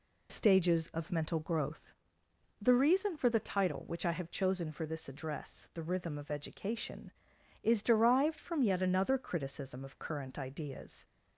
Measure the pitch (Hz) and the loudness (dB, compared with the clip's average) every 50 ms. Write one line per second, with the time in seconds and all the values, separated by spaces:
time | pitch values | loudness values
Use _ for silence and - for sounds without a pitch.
0 | _ _ _ _ _ _ - - - 208 190 190 160 175 170 165 160 - - 165 | _ _ _ _ _ _ -12 2 6 6 6 8 6 4 2 2 0 -2 -4 -6
1 | 156 - 170 165 156 - 170 160 156 - 170 160 139 139 147 - - - _ _ | -4 -2 -2 -2 0 0 -2 -4 -2 0 0 0 0 -2 -4 -10 -16 -20 _ _
2 | _ _ _ _ _ _ _ _ _ _ _ _ 202 247 247 240 269 302 359 381 | _ _ _ _ _ _ _ _ _ _ _ _ 4 4 6 6 6 4 4 4
3 | - 403 330 - - 240 220 220 - - - 196 196 170 - - - - 165 - | 2 -2 -2 2 2 2 2 2 -2 0 0 2 2 2 0 -4 -6 -6 -6 -2
4 | - 175 165 151 170 - - - 196 185 190 175 170 156 151 - 160 151 160 160 | -2 -2 -2 -2 -6 -8 -4 0 0 0 2 0 -2 -6 -4 -6 -4 -4 -4 -6
5 | - - 135 147 - 160 151 139 143 - - - - _ _ 170 160 160 185 180 | -6 -10 -10 -8 -6 -6 -4 -6 -8 -12 -16 -18 -20 _ _ -8 -4 -2 -4 -2
6 | - 165 147 147 147 - 151 147 - - - - - 196 233 - - - - - | -2 -4 -6 -6 -4 -4 -6 -6 -6 -10 -12 -6 -4 -4 -4 -4 -6 -8 -8 -10
7 | - - _ _ _ _ _ _ _ _ _ _ - - 233 202 - - 226 214 | -12 -14 _ _ _ _ _ _ _ _ _ _ 2 2 2 2 4 2 4 6
8 | 226 233 254 262 285 320 311 - - - 339 311 254 202 185 175 185 185 180 185 | 6 6 6 4 2 0 -2 -6 -8 -4 0 2 2 2 2 2 2 2 2 2
9 | 190 - 262 262 - - - 156 160 175 - - 139 131 - 131 135 135 - _ | 2 2 0 -2 0 -4 -2 -2 -2 -4 -6 -8 -8 -8 -6 -8 -8 -10 -10 _
10 | - - 160 147 135 131 - 151 135 127 139 - 151 143 127 - - - - - | -6 -6 -4 -4 -4 -6 -6 -6 -8 -6 -6 -6 -6 -6 -6 -8 -10 -12 -14 -16
11 | - _ _ _ _ _ _ | -16 _ _ _ _ _ _